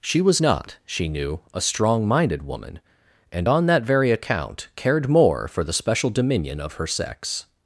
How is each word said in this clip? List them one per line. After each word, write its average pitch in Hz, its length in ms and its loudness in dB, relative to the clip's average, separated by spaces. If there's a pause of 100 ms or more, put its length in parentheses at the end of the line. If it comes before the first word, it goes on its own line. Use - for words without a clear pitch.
She - 160 0
was 185 220 4
not, 139 460 0
she 85 240 -4
knew, 73 320 -4 (120)
a 92 60 -4
strong 110 480 2
minded 110 340 2
woman, 60 380 -10 (540)
and 87 160 0
on 156 180 2
that 170 160 4
very 135 300 2
account 92 640 -4
cared 135 340 0
more 104 380 4
for - 160 -2
the 73 100 -4
special - 380 0
dominion 104 500 0
of 73 120 -8
her 82 140 -6
sex. - 600 -8 (180)